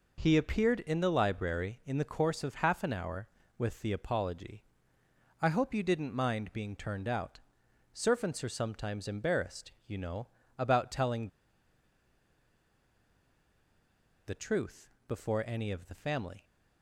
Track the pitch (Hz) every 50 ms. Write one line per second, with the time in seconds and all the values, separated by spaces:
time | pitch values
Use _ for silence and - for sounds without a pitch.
0 | _ _ _ - - 160 156 156 151 - - 214 214 226 247 190 - - 156 170
1 | 175 185 170 131 107 101 95 92 92 87 82 85 90 98 120 - _ 139 135 143
2 | 151 - - - 156 160 156 - - 139 - - - 160 180 - - 165 113 90
3 | 87 85 87 92 107 _ _ _ _ _ _ - 113 110 - - - 110 98 92
4 | - - 120 110 101 90 87 82 - - 104 104 _ _ _ _ _ _ _ _
5 | _ _ _ _ _ _ _ _ - 160 156 214 269 262 - 214 190 175 180 156
6 | 151 131 120 127 131 123 113 107 107 92 - 113 107 104 101 - - 110 104 98
7 | 98 117 123 107 85 - _ - - _ _ _ _ _ _ _ _ _ _ -
8 | - 233 240 233 - 185 147 - - 113 - - 120 110 107 - - 104 104 104
9 | 98 107 104 104 107 165 180 127 85 - - - - - - _ _ - 107 95
10 | 92 85 85 101 123 _ _ _ _ _ _ - 127 117 127 123 117 - - -
11 | 131 123 120 113 113 101 _ _ _ _ _ _ _ _ _ _ _ _ _ _
12 | _ _ _ _ _ _ _ _ _ _ _ _ _ _ _ _ _ _ _ _
13 | _ _ _ _ _ _ _ _ _ _ _ _ _ _ _ _ _ _ _ _
14 | _ _ _ _ _ - 98 _ - - 220 190 113 85 - - - - _ _
15 | _ - 117 - - - 110 107 110 123 117 113 110 104 98 85 87 - - -
16 | - 147 151 135 101 85 95 101 _ _ _ _ _ _ _ _